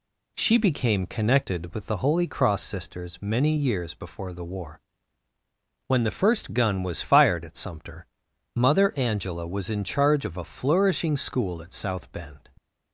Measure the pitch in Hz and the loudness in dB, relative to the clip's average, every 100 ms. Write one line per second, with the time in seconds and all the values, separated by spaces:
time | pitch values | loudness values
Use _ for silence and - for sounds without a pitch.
0 | _ _ _ - - 226 214 143 120 101 | _ _ _ -2 2 4 4 2 0 0
1 | 92 - 107 139 - 90 87 110 - 104 | 0 -2 2 2 0 -4 -4 -8 -4 -2
2 | 139 170 170 - 120 101 - 98 - 92 | 0 0 -2 0 2 2 -2 -6 -6 -8
3 | 90 - 101 117 151 156 139 95 85 - | -8 -6 -2 0 2 2 0 -2 -4 -10
4 | 90 - 92 87 87 92 78 - _ _ | -12 -8 -8 -6 -6 -6 -8 -12 _ _
5 | _ _ _ _ _ _ _ _ _ 127 | _ _ _ _ _ _ _ _ _ 2
6 | 110 - 196 233 - 120 113 95 92 82 | 2 2 2 2 -2 0 0 0 -2 -4
7 | - 139 131 85 80 - 98 85 - 80 | 4 6 6 2 -4 -4 -4 -6 -12 -14
8 | - _ _ _ _ 120 127 160 196 - | -16 _ _ _ _ 2 4 4 2 2
9 | 123 104 98 85 85 98 95 107 98 - | 0 0 -2 -4 -2 -2 -2 -2 -2 2
10 | 143 151 107 87 85 - 131 175 196 165 | 4 4 0 -6 -8 -4 2 4 4 2
11 | 160 143 - 131 98 85 80 - 101 92 | 0 0 2 0 0 -4 -6 -4 -2 -2
12 | - 87 76 71 - _ _ _ _ | -6 -10 -10 -16 -20 _ _ _ _